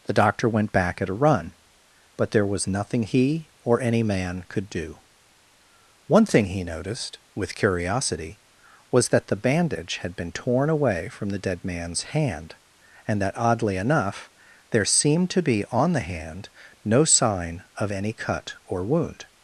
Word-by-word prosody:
The - - -3
doctor 120 - +4
went 110 -2 0
back 90 -1 0
at 95 - -2
a 95 +2 -5
run, 150 0 +3 0.6
but - - -1
there 105 -2 +4
was 100 -1 -1
nothing 100 +5 -2
he 140 - +1
or 120 -1 +3
any 115 -2 +1
man 90 -4 -3
could 105 -2 -6
do. - - -8 1.1
One 210 +3 +7
thing 180 - +4
he 95 0 -5
noticed, 80 -2 -7 0.2
with - - -5
curiosity, 90 0 -1 0.5
was - - +4
that - - +2
the - - -1
bandage 130 - 0
had 90 0 -9
been 85 -3 -8
torn 130 - 0
away 145 -9 +1
from 105 - -8
the 100 0 -4
dead 90 -1 -5
man's 85 -2 -4
hand 125 - -3 0.5
and 105 -2 -1
that 95 0 -2
oddly 115 -4 +1
enough 95 - -1 0.4
there - - +3
seemed 160 +5 +5
to 185 - +2
be 120 - +1
on 175 +3 +3
the 145 - 0
hand 85 +1 -10 0.3
no 120 +9 +5
sign 90 - +4
of 105 -2 -3
any 100 +3 -4
cut - - -5
or - - -5
wound. - - -2
105 Hz, 165 wpm, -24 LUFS, 90-130 Hz, 1.1 s, One